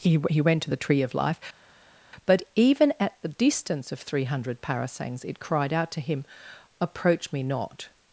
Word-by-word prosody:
He 170 -5 +5
he 155 -2 +3
went 160 0 +4
to - - -5
the - - -1
tree 145 -2 +2
of 130 -1 -3
life, 160 - 0 0.9
but 185 0 +5
even 280 +6 +7
at 200 - 0
the 165 - -5
distance 175 - 0
of - - -9
three 140 -3 -2
hundred 125 -3 -4
parasangs, 125 -1 -5
it - - -9
cried 150 -4 -1
out 165 0 0
to 160 - -5
him: 145 -3 -4 0.6
"Approach 175 0 +1
me 140 -3 -3
not." 135 0 -5
155 Hz, 185 wpm, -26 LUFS, 135-175 Hz, 0.9 s, even